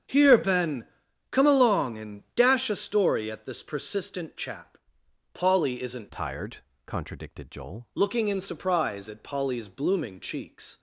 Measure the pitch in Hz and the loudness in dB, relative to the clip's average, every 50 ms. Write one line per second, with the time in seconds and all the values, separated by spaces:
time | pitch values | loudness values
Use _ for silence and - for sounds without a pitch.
0 | _ - - 277 294 285 254 190 - 190 185 180 175 160 147 123 107 _ _ _ | _ 2 4 6 8 8 8 8 6 2 2 2 2 0 -2 -4 -6 _ _ _
1 | _ _ _ _ _ _ - 269 277 294 285 269 254 233 202 170 143 123 113 107 | _ _ _ _ _ _ 2 4 4 6 6 6 6 6 4 2 0 -2 -4 -8
2 | 107 107 104 101 _ _ _ - 240 254 269 247 - - 208 - - - - 208 | -8 -10 -10 -14 _ _ _ 4 4 4 4 2 0 -2 -2 -2 -4 0 0 2
3 | 196 165 131 113 107 107 107 107 _ - 120 - - - 151 139 - - - 196 | 2 4 2 0 -2 -4 -8 -8 _ -8 -8 -8 -6 -6 -6 -2 -2 0 0 0
4 | - - - 180 165 - _ - - 131 107 87 85 _ _ _ _ _ _ _ | -2 -2 -4 -6 -8 -8 _ -8 -8 -8 -8 -12 -14 _ _ _ _ _ _ _
5 | _ _ _ _ _ _ _ - 180 185 190 185 160 135 123 123 127 120 120 120 | _ _ _ _ _ _ _ 0 2 4 4 4 2 0 -2 -2 -4 -6 -6 -6
6 | 104 - - - 85 71 67 73 90 113 - - _ _ _ _ _ - - 90 | -8 -10 -8 -6 -6 -6 -4 -6 -8 -8 -10 -16 _ _ _ _ _ -6 -6 -6
7 | 78 - - 69 78 73 _ - 71 69 - 71 65 69 87 117 123 _ _ 160 | -4 -6 -8 -10 -10 -12 _ -14 -14 -12 -12 -12 -10 -10 -10 -12 -12 _ _ -2
8 | 196 196 233 240 220 208 202 196 185 - 175 151 - 185 180 170 139 120 101 101 | -2 0 0 -2 -2 -2 -2 -4 -4 -6 -8 -6 -2 0 0 2 0 -2 -4 -6
9 | 98 107 107 107 - - 143 143 139 135 127 120 110 101 98 - 143 170 196 185 | -8 -10 -12 -14 -12 -6 -4 -2 -2 -2 -2 -4 -6 -10 -8 -4 -2 -2 0 -2
10 | 135 104 92 95 - - - 143 107 82 _ - - - - _ | -2 -6 -10 -10 -10 -8 -6 -8 -8 -10 _ -12 -12 -12 -10 _